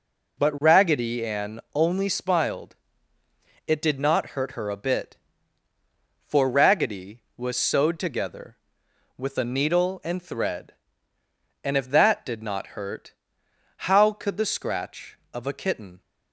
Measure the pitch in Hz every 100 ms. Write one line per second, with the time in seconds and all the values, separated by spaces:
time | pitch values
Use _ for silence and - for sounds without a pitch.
0 | _ _ _ _ 147 147 156 175 185 139
1 | 117 120 113 104 104 110 _ 143 165 185
2 | 196 - 180 175 123 92 92 _ _ _
3 | _ _ _ _ _ _ - 156 156 139
4 | 147 175 - - 131 - 104 101 131 120
5 | - - _ _ _ _ _ _ _ _
6 | _ _ _ 147 135 127 156 196 131 98
7 | 95 113 _ - 123 123 - 139 151 165
8 | 175 120 95 - - _ _ _ _ _
9 | _ - 131 - 120 131 147 175 180 190
10 | 165 180 - 117 104 90 - _ _ _
11 | _ _ _ _ _ _ 143 143 127 147
12 | 208 - - 113 110 98 - - 98 107
13 | - _ _ _ _ _ _ _ - 190
14 | 214 208 208 175 214 - 117 92 92 -
15 | - - _ 123 123 135 190 165 98 90
16 | _ _ _